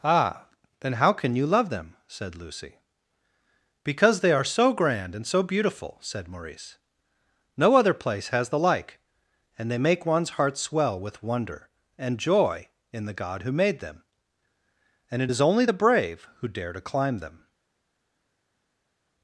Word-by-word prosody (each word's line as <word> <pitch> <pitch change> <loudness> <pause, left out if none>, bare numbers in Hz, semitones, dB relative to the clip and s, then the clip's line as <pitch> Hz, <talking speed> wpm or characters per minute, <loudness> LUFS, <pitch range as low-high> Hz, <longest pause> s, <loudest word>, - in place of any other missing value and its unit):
"Ah! - - +2 0.3
then 135 -1 -4
how 155 - +5
can 135 -11 -2
you 135 +3 +1
love 200 +7 +3
them?" 85 - -9
said 95 -5 -11
Lucy. 85 -3 -14 1.0
"Because 205 +10 +4
they 180 - +5
are 135 -3 +3
so 235 - +3
grand 120 - -1
and 110 +2 -10
so 185 +1 +2
beautiful," 195 +1 -3
said 100 -5 -9
Maurice. 85 -2 -15 0.8
"No 195 - +5
other 235 -9 +6
place 100 -9 -5
has 120 -1 -1
the 145 +4 -2
like, 180 +1 0 0.6
and 115 +1 -6
they 120 - -2
make 170 +5 +1
one's 165 0 0
heart 140 -1 +1
swell 145 -8 -1
with 105 +1 -12
wonder, 115 -4 -6 0.3
and 125 -3 -5
joy - - +1 0.2
in 110 -2 -8
the 105 - -9
God 90 +2 -7
who 130 - -5
made 190 +7 +1
them. 80 +2 -14 1.1
And 120 +1 -4
it 130 -1 0
is 125 +2 -1
only 190 - +5
the 230 -2 +2
brave 210 - +2
who 125 - -6
dare 90 -5 -8
to 95 - -11
climb 135 0 -2
them!" 80 -1 -16
130 Hz, 160 wpm, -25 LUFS, 105-170 Hz, 1.1 s, other